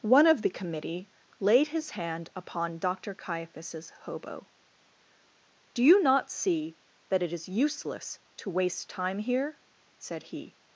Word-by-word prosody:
One 260 +7 +8
of 320 -7 +6
the - - +3
committee 175 +1 -6 0.3
laid 235 +9 +6
his 310 0 -3
hand 170 -3 -5
upon 170 -2 -4
Doctor 185 +2 -2
Caiaphas's 165 -2 -7
hobo. - - -9 1.3
"Do 240 - +2
you 355 +9 +10
not 270 -4 +4
see 160 -3 -1 0.3
that 190 -1 +2
it 175 -2 -1
is 170 -1 -6
useless 270 +11 -2 0.2
to - - -6
waste 180 -1 -1
time 185 +1 -2
here?" 255 +7 -1 0.4
said - - -9
he. - - -10
185 Hz, 140 wpm, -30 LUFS, 170-255 Hz, 1.3 s, you